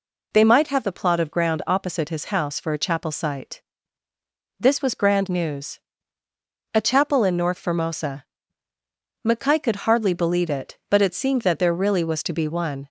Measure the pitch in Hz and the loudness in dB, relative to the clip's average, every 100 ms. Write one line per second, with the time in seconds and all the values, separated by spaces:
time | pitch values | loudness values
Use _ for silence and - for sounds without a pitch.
0 | _ _ _ 208 220 247 302 277 208 - | _ _ _ 4 6 4 4 -2 -2 -2
1 | 185 170 156 175 170 160 - 190 180 - | 0 0 0 0 0 -2 -2 -2 -2 -4
2 | 151 156 - 196 147 - 165 151 - 165 | -4 -6 -2 -2 -2 -4 -4 -4 -2 -2
3 | 160 - 156 139 - - _ _ _ _ | -4 -4 -4 -4 -10 -18 _ _ _ _
4 | _ _ _ _ _ _ 226 285 262 - | _ _ _ _ _ _ 2 2 -4 0
5 | 202 202 196 180 165 143 - - _ _ | 2 2 0 -2 -2 -4 -10 -16 _ _
6 | _ _ _ _ _ _ _ 220 - 262 | _ _ _ _ _ _ _ -2 2 0
7 | 294 277 196 175 175 180 - 170 165 165 | 2 2 2 2 0 -2 -2 -2 -2 -4
8 | 151 139 _ _ _ _ _ _ _ _ | -6 -8 _ _ _ _ _ _ _ _
9 | _ _ 220 226 269 302 254 196 - 233 | _ _ -2 -2 0 0 0 -2 0 2
10 | 214 175 170 175 170 139 - - _ 202 | 2 0 0 0 0 -4 -6 -18 _ 2
11 | 196 - 269 262 196 160 175 170 196 190 | 2 0 0 0 0 2 0 2 0 0
12 | 165 156 - 165 156 170 165 139 143 | 0 -4 -4 -4 -2 -2 -4 -6 -10